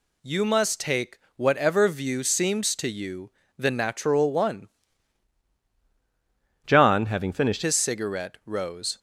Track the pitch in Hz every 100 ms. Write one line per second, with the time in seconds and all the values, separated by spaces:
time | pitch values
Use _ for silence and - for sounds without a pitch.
0 | _ _ 127 170 214 220 214 - - 131
1 | 120 - _ - 127 135 151 180 208 143
2 | 135 127 131 - 180 208 208 - - 104
3 | 98 92 98 _ _ - 131 123 113 -
4 | 151 143 147 143 214 104 107 _ _ _
5 | _ _ _ _ _ _ _ _ _ _
6 | _ _ _ _ _ _ - 143 127 98
7 | 107 104 92 87 135 98 160 - - 110
8 | 107 95 92 - - 104 90 87 87 -